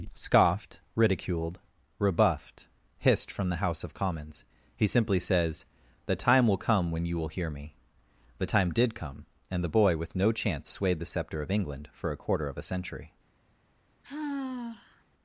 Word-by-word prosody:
Scoffed, - - +4
ridiculed, 90 -6 0 0.4
rebuffed, 100 -4 +1 0.3
hissed - - +3
from 95 -3 -3
the 90 - -2
House 85 -3 -1
of - - -8
Commons, 80 -5 -5 0.3
he 105 - +2
simply 105 -4 +4
says, 85 -3 +2 0.4
"The - - 0
time 125 0 +5
will 100 -3 +3
come 95 -4 +1
when 80 +1 -2
you 85 0 -2
will 80 -1 -2
hear 85 +1 -4
me." 75 0 -11 0.6
The - - -2
time 95 -5 +2
did 115 +5 +2
come, 75 -11 -10 0.3
and 90 -1 -2
the 85 - -2
boy 100 -2 +4
with 85 +4 -8
no 95 +4 +3
chance 100 -9 -2
swayed 90 -4 0
the 85 - -6
scepter 80 -2 -1
of 75 - -6
England 75 -8 -3
for - - -4
a - - -6
quarter 75 - -2
of 70 - -8
a - - -6
century. 90 0 -5
90 Hz, 165 wpm, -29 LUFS, 80-100 Hz, 0.6 s, time